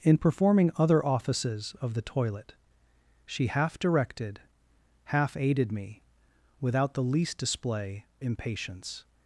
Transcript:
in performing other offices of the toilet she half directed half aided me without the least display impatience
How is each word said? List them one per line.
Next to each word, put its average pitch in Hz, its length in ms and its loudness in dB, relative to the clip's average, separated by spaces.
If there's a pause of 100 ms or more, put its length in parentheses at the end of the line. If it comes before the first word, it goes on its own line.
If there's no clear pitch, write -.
in 156 140 8
performing 185 600 4
other 160 280 4
offices 123 720 -4
of 117 140 -4
the 113 80 -4
toilet 110 540 -4 (720)
she - 220 -4
half 151 320 -2
directed 123 640 0 (640)
half 147 320 0
aided 135 360 0
me 104 300 -10 (580)
without 131 340 0
the 139 80 -2
least 143 360 0
display 104 680 -6 (140)
impatience 107 840 -8 (220)